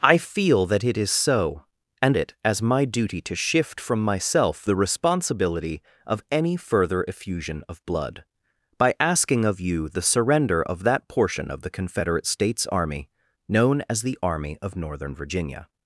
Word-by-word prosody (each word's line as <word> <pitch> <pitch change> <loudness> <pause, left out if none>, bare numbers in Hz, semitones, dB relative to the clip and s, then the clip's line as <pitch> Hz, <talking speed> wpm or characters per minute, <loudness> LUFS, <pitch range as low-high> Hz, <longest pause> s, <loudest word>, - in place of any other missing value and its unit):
I 165 - +9
feel 170 - +2
that 105 +3 +1
it 120 -2 0
is 105 -3 0
so, - - +2 0.4
and 135 +2 +5
it - - -2
as 105 -1 +1
my 130 +4 +3
duty 110 -8 -3
to 90 - -7
shift 160 - +1
from 115 -3 -2
myself 100 0 +1
the 100 -1 +1
responsibility 95 - 0 0.2
of 110 -1 -3
any 165 +4 +1
further 90 - +1
effusion 85 -5 -8
of - - -15
blood, - - -5 0.5
by 125 0 +5
asking 150 -7 +3
of 105 -3 0
you 85 -4 -3
the 95 - -5
surrender 125 - +4
of 90 +1 -6
that - - +1
portion - - -1
of - - -10
the - - -6
Confederate 90 -2 -3
States 110 +2 +1
Army 75 -7 -3 0.4
known 125 +7 +3
as 115 0 0
the 130 0 -3
Army 75 -4 -3
of 100 -2 -8
Northern 75 -4 -8
Virginia." 70 +1 -7
100 Hz, 165 wpm, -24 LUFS, 85-125 Hz, 0.5 s, I